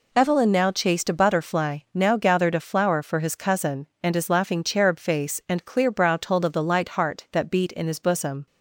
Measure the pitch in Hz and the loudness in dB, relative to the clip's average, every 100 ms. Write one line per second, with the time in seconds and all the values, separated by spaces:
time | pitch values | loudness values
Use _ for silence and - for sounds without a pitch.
0 | _ 247 262 294 226 185 190 190 196 175 | _ 0 4 4 4 4 2 0 0 0
1 | - 170 196 180 - 165 151 147 _ 180 | -2 2 2 2 -2 -4 -4 -6 _ -2
2 | 190 233 196 180 175 165 - 196 202 156 | 0 2 2 4 2 0 -2 0 0 0
3 | - 160 160 - - 190 160 139 143 _ | -2 -4 -4 -4 -2 -2 -2 -6 -12 _
4 | 175 175 165 175 190 170 165 202 196 170 | -2 -2 0 0 0 -4 -2 0 0 0
5 | - 151 143 - - 175 - 254 262 208 | -2 -2 -4 -8 -4 -6 -2 0 0 2
6 | 175 165 - 185 175 156 156 180 180 - | 0 0 0 0 0 -2 0 -2 -2 -2
7 | 160 - - 175 - 185 185 - 165 156 | -4 -4 -4 -4 0 -2 -2 -4 -6 -2
8 | 175 175 147 139 143 _ | -2 0 -4 -8 -12 _